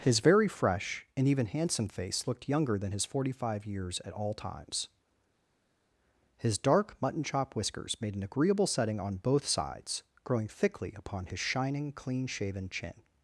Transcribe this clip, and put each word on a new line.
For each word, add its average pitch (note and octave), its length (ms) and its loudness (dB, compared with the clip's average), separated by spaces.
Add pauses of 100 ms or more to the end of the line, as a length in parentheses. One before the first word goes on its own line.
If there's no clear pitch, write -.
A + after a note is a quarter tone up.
His A#2 180 4
very G3+ 280 8
fresh - 580 0 (100)
and C3+ 120 4
even C3+ 180 4
handsome C#3+ 420 -2
face - 400 -4
looked - 220 -4
younger C3+ 300 2
than G2 160 -2
his G2 120 -2
forty C3+ 280 -2
five A2 340 -4
years F#2+ 400 -4
at G2 80 -8
all - 220 -4
times. - 560 -8 (1500)
His A2+ 220 2
dark, F3 420 4
mutton C#3 240 -2
chop C3+ 320 -2
whiskers - 420 -4
made G#2+ 160 -4
an G2 80 -2
agreeable F#3 440 2
setting G#2+ 340 0
on G2 160 -2
both C3+ 320 2
sides, - 560 -4 (180)
growing A2 240 0
thickly - 480 -2
upon F#2+ 320 -6
his F#2+ 140 -6
shining, C#3 500 -2
clean C3 360 -4
shaven G2 420 -4
chin. - 360 -10 (180)